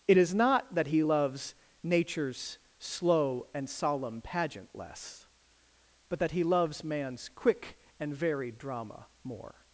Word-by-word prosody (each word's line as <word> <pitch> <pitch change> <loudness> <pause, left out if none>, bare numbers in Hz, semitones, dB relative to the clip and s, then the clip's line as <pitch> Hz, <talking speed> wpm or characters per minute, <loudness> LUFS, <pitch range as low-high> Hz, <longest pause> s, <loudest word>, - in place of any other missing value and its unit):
It 195 - +9
is 180 0 +6
not 240 -2 +4
that 160 -3 +2
he 155 +1 +4
loves 140 -3 +1 0.3
Nature's 165 -6 -1 0.2
slow 150 -8 +1
and 140 -2 -5
solemn 135 -7 -2
pageant 145 - -4
less, - - -13 0.8
but 175 - -4
that 170 -3 +1
he 175 +2 +1
loves 170 -3 +2
man's 145 -6 -5
quick - - 0 0.2
and 150 -1 -5
varied 140 -7 -2
drama 120 -5 -9 0.2
more. - - -12
150 Hz, 135 wpm, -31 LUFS, 135-170 Hz, 0.8 s, It